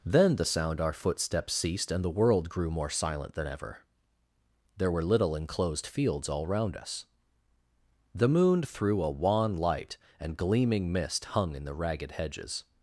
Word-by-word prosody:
Then 185 -6 +6
the - - 0
sound 80 -1 0
our 80 -1 0
footsteps - - -1
ceased 90 +1 0
and 90 +3 -1
the 90 - 0
world 95 -2 +4
grew 85 -2 -3
more 75 -2 -3
silent 75 -3 -3
than - - -4
ever. - - -10 1.0
There 95 -1 +1
were 85 -2 0
little 90 -3 +3
enclosed 80 +1 -3
fields 70 -1 -1
all 75 +2 -3
round 105 +1 -1
us. - - -7 1.1
The 120 - +4
moon 180 +3 +5
threw 105 - 0
a 75 - 0
wan 100 +7 +2
light, 85 +1 -2 0.2
and 80 +1 -7
gleaming 105 -1 +2
mist 90 -5 -1
hung 95 -8 -1
in 70 +1 -10
the 70 0 -8
ragged 80 -2 -4
hedges. - - -6
85 Hz, 170 wpm, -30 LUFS, 80-105 Hz, 1.1 s, Then